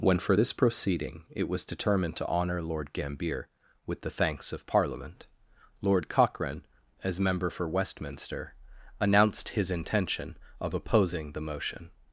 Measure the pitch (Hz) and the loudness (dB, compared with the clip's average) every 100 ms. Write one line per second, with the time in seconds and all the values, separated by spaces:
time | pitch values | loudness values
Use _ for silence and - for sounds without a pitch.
0 | 92 87 - 98 117 - 120 - - 85 | 4 2 4 4 4 4 2 4 0 0
1 | 65 82 - - 82 90 - 90 107 98 | -4 -8 -12 -4 -2 -2 -4 -2 0 2
2 | 87 - - 87 90 90 82 78 76 - | 0 -2 -2 0 0 -2 -2 -4 -4 -6
3 | 73 71 85 69 - _ _ _ - 85 | -6 -4 -4 -4 -8 _ _ _ -8 -6
4 | 80 - 85 73 - 78 - 104 82 64 | -6 0 0 0 -4 -4 0 2 2 -4
5 | 71 - - _ _ _ - _ 98 95 | -10 -14 -20 _ _ _ -20 _ 2 2
6 | 82 - 120 - 73 76 - _ _ _ | 2 2 2 2 -6 -6 -12 _ _ _
7 | 98 90 95 92 87 - 82 90 95 - | -4 0 0 2 -2 -2 -2 0 -2 -4
8 | 73 69 - 71 73 - - - - - | -8 -8 -8 -8 -8 -16 -20 -20 -20 -2
9 | 101 101 107 - - - 92 87 82 107 | 4 6 6 2 -2 0 0 -2 0 0
10 | 92 - 76 - - - 87 85 - 110 | 0 -4 -6 -12 -20 -8 -4 -4 2 4
11 | 92 82 76 73 78 73 - - 85 - | 4 0 -6 -8 -6 -6 -8 -10 -16 -18
12 | - | -20